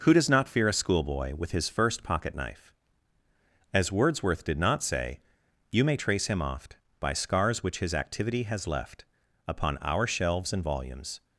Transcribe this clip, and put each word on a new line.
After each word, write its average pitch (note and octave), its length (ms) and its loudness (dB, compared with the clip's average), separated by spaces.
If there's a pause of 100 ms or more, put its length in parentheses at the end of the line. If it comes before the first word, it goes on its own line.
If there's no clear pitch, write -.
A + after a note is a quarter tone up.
Who D#3+ 120 8
does D#3+ 180 6
not C3+ 180 4
fear A2+ 180 2
a G#2 60 2
schoolboy C#2+ 640 0
with E2 160 -6
his E2 180 -2
first A2+ 320 0
pocket - 320 -4
knife? B1+ 400 -10 (960)
As F#2+ 200 2
Wordsworth G#2 520 0
did D#2 140 -2
not G#2 240 2
say: B1+ 380 -4 (500)
"You A2+ 140 2
may D3 120 2
trace G2+ 340 -2
him G2 140 0
oft C2+ 360 -6 (240)
By C#2 100 -2
scars G2 520 0
which F#2 160 -4
his E2+ 140 -2
activity A2 500 -2
has G#2 220 -6
left C#2 380 -6 (420)
Upon D2+ 360 -2
our E2+ 260 0
shelves F2+ 460 -2
and F#2+ 100 -2
volumes. C2 560 -6 (200)